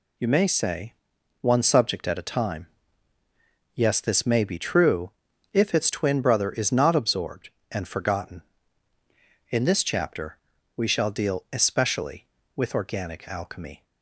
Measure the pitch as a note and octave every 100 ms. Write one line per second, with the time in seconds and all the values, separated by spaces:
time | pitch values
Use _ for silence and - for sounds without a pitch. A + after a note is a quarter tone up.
0 | _ _ A#2 D3 G3 - F#2+ E2 G#2 _
1 | _ _ _ _ B2 B2 - C3+ A#2 G2
2 | - F2 - B2 G#2+ D#2+ E2 _ _ _
3 | _ _ _ _ _ _ _ - A2+ -
4 | - G2+ - A#2 G2+ E2+ - F3 E3+ F2+
5 | F2+ _ _ _ _ G3 G3+ D#3+ - -
6 | C#3+ C#3 B2+ G#2+ G2+ - G#2 B2 D3 E3
7 | A#2 F#2+ D#2+ D#2 - _ _ G#2+ F2 G2+
8 | F2+ G2 F#2 F2 _ _ _ _ _ _
9 | _ _ _ _ _ A#2+ C3+ G3 - G2
10 | D#2 - D#2 - _ _ _ - A2+ -
11 | G#2+ G#2+ G2+ F#2 _ A2 - - C3 -
12 | D2 - _ _ _ - B2 A#2+ F#2+ G2+
13 | F2 E2 - F2+ E2+ - D#2 D2 _ _